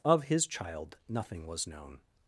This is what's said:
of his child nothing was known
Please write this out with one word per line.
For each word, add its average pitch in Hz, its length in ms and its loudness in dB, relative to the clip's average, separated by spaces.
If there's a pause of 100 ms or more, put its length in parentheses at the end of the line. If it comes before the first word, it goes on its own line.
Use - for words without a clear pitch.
of 156 200 6
his 156 240 4
child 80 500 -8 (100)
nothing 104 400 -4
was 80 220 -6
known 73 320 -12 (280)